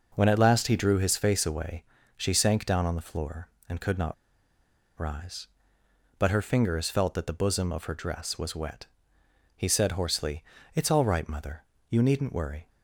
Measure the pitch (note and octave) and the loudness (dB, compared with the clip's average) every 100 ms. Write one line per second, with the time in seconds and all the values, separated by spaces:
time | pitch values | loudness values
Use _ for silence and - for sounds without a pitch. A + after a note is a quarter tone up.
0 | _ - G#2 G#2 A2+ A#2 - G#2+ G2+ G2 | _ 2 4 6 6 6 2 2 2 2
1 | F#2+ - G#2 G2+ E2 D#2 D#2+ E2 _ _ | 2 2 2 2 -2 -4 -6 -10 _ _
2 | _ _ - F2+ G#2+ G#2+ - F#2 F2 E2+ | _ _ 0 2 2 2 2 0 0 -2
3 | - E2 D2+ E2 - _ - F2 - F#2+ | -6 -6 -6 -8 -16 _ -8 -6 -2 -2
4 | D#2+ - _ _ _ _ _ _ _ - | -4 -6 _ _ _ _ _ _ _ -8
5 | D#2+ D2 E2+ - - _ _ _ _ _ | -6 -6 -10 -14 -16 _ _ _ _ _
6 | _ _ F#2+ G#2 - B2+ G#2+ E2 - - | _ _ 2 2 2 2 2 0 -2 0
7 | F#2 - E2 E2 G2 F#2+ F2+ E2 - D#2+ | 0 0 -6 -2 0 0 -2 -4 -6 -8
8 | F2+ D#2+ - - D#2+ E2 D2+ - - _ | -6 -8 -8 -6 -6 -6 -8 -10 -20 _
9 | _ _ _ _ _ _ F#2 - G2+ F2 | _ _ _ _ _ _ -2 2 2 0
10 | E2+ - D2+ D2+ - - - - - D#3 | -2 -2 -4 -6 -14 -20 -6 -4 2 2
11 | A#2+ E2+ - D2 C#2+ C#2+ _ _ _ A2+ | 4 0 -2 -8 -10 -14 _ _ _ 2
12 | B2+ C#3 C#3 - D2 D2+ - _ | 2 2 -2 -4 -6 -8 -14 _